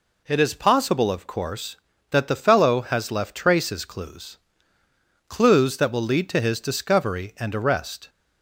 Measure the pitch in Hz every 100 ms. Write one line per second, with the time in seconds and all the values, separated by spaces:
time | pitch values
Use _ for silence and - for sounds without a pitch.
0 | _ _ - 147 147 - 196 262 - 143
1 | 107 92 - - 82 104 - - _ _
2 | _ 143 139 135 - 220 143 120 120 120
3 | - 107 101 - 180 175 - 90 - -
4 | 85 - - - _ _ _ _ _ _
5 | _ _ _ - 240 165 131 - 135 120
6 | 113 139 185 170 117 113 - - - 196
7 | 120 90 98 - 117 107 127 135 - -
8 | - _ _ _